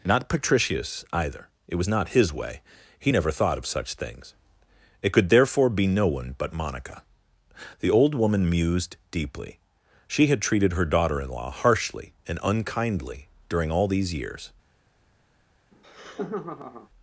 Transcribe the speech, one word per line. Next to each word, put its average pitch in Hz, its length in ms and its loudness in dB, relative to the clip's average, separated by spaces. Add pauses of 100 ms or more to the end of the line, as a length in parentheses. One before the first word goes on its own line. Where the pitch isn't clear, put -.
Not 113 260 0
Patricius, - 840 0
either; 78 360 -4 (180)
it - 80 -6
was 87 120 0
not 104 220 -2
his 101 240 4
way, 58 280 -8 (360)
he - 140 0
never 80 220 2
thought 80 260 0
of 65 80 -10
such - 300 -6
things. - 380 -12 (680)
It 101 100 0
could 95 180 4
therefore 127 400 6
be 98 180 0
no 98 200 2
one 65 300 -4
but 73 160 -6
Monica. 73 500 -8 (760)
The 92 100 0
old 139 240 6
woman 107 360 2
mused 85 460 0 (160)
deeply. - 480 -8 (480)
She 147 200 4
had 131 140 2
treated 98 320 2
her 90 120 0
daughter 82 360 0
in 67 100 -8
law 62 200 -8
harshly - 640 0 (140)
and - 140 -4
unkindly 98 880 -2 (200)
during 82 240 -2
all 95 160 2
these 95 260 0
years. 57 380 -10 (2500)